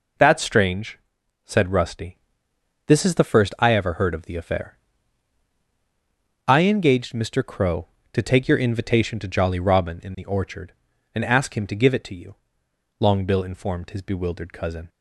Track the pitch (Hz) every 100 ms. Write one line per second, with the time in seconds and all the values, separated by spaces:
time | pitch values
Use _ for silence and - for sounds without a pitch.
0 | _ _ 147 160 - 113 95 92 110 -
1 | _ _ _ _ _ 113 92 95 85 -
2 | 92 _ _ _ _ _ _ _ - 151
3 | 190 170 151 113 101 - 120 110 92 85
4 | 95 82 - 85 - 85 - _ _ _
5 | _ _ _ _ _ _ _ _ _ _
6 | _ _ _ _ - 139 185 214 160 127
7 | 123 117 110 - - - 92 82 - _
8 | _ - - 127 131 139 123 113 - 117
9 | 110 110 101 98 90 90 92 92 85 85
10 | 98 95 92 98 92 - 92 _ _ _
11 | _ 110 110 127 - 120 101 104 131 123
12 | - 90 95 - _ _ _ _ _ _
13 | 104 98 95 95 92 92 101 90 87 101
14 | - 95 90 85 87 - 85 82 85 _